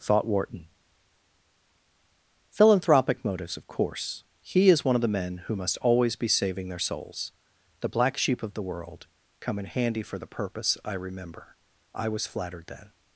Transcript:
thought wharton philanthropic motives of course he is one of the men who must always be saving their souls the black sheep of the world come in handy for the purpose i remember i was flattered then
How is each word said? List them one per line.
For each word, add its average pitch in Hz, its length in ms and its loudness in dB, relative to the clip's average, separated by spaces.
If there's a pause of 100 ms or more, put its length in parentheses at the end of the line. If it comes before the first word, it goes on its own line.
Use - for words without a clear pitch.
thought 107 240 2
wharton 95 420 -4 (1800)
philanthropic 170 720 6
motives 90 320 -4
of - 120 -14
course - 560 -4 (180)
he 190 280 4
is 165 140 6
one 131 120 2
of 120 60 2
the 117 60 0
men 92 380 -2
who 110 100 -2
must 92 220 -4
always 120 380 4
be 117 120 -4
saving 95 420 0
their 87 100 -6
souls - 520 -6 (500)
the 110 80 -4
black 123 280 0
sheep - 240 0
of 104 140 -8
the 107 60 -4
world 85 460 -8 (320)
come 104 200 -4
in 98 60 -6
handy 117 360 -2
for - 160 -8
the 85 100 -10
purpose - 560 -2
i 107 100 -6
remember 92 640 -10 (380)
i 113 160 -4
was 107 180 -2
flattered 87 400 -8
then - 240 -14 (240)